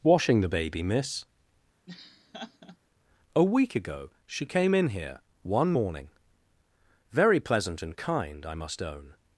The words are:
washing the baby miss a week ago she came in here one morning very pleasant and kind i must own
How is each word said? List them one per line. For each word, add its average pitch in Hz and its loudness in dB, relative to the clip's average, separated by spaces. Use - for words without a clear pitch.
washing 151 6
the 92 0
baby 82 -2
miss 120 -2
a 156 4
week 247 2
ago 71 -6
she - -8
came 185 2
in 190 2
here 78 -8
one 131 0
morning 90 -2
very 180 4
pleasant 92 -2
and 82 -10
kind 76 -6
i 80 -8
must 80 -8
own 71 -10